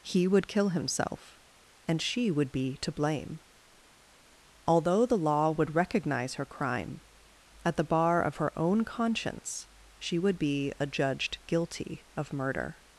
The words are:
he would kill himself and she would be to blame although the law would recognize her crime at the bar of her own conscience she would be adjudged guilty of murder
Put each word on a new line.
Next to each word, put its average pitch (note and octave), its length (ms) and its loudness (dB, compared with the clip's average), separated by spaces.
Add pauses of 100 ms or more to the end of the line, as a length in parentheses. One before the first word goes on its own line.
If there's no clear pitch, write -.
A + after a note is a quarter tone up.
he F3+ 260 2
would F#3+ 200 4
kill G3+ 220 2
himself - 680 -4 (480)
and E3 140 2
she A#3+ 300 0
would C#3+ 200 2
be C3 260 -2
to - 140 -4
blame D#3 500 -2 (1300)
although E3 380 4
the - 120 2
law D#3 340 2
would D#3 240 0
recognize D3 600 0
her C#3 100 -4
crime B2 560 -6 (640)
at E3+ 120 0
the E3+ 60 0
bar E3 400 2
of - 140 -2
her - 200 -2
own F#3+ 260 2
conscience - 840 -4 (320)
she - 180 -4
would F3+ 220 2
be C#3+ 420 0
adjudged C#3 680 -2
guilty - 580 -4 (120)
of D#3 160 -6
murder C3+ 460 -4 (200)